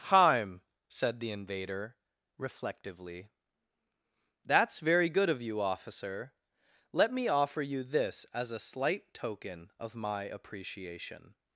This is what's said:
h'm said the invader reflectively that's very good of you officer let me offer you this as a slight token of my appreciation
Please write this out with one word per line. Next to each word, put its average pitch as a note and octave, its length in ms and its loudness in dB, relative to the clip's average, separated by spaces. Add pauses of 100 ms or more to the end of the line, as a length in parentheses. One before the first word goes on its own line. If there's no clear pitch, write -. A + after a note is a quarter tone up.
h'm B2+ 520 8 (280)
said A#2+ 300 0
the A2+ 120 -4
invader G2 640 -6 (400)
reflectively F#2 920 -8 (1120)
that's F3 360 2
very E3+ 300 4
good F#3 200 2
of C3 120 0
you G#2+ 200 -4
officer G2 720 -4 (580)
let A3 220 2
me B3+ 140 -2
offer C#3+ 340 2
you C#3 220 -2
this B2+ 500 0
as A#2+ 180 -4
a A2+ 80 -6
slight D3+ 540 -2
token F#2+ 640 -8
of A2+ 160 -10
my G#2 280 -4
appreciation F#2 1120 -12 (200)